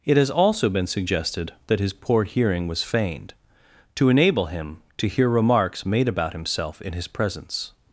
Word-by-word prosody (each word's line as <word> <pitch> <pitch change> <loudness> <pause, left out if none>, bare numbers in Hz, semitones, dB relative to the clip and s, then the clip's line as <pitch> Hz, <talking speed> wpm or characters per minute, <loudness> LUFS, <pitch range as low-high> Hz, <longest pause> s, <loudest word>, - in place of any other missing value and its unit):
It 145 0 +3
has 140 -1 +5
also 195 - +3
been 95 -2 -1
suggested 90 -3 -3
that 110 -2 +2
his 100 -1 -2
poor 110 +3 +1
hearing 95 -5 0
was 85 0 -2
feigned, 105 -9 -3 0.6
to 135 -3 +4
enable 145 - +5
him 80 -2 -10 0.2
to 110 - 0
hear 125 +5 +2
remarks 115 -5 +2
made 115 +7 +1
about 85 -8 -1
himself 80 -1 -5
in 95 - -8
his 85 0 -7
presence. - - -5
100 Hz, 175 wpm, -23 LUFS, 85-125 Hz, 0.6 s, has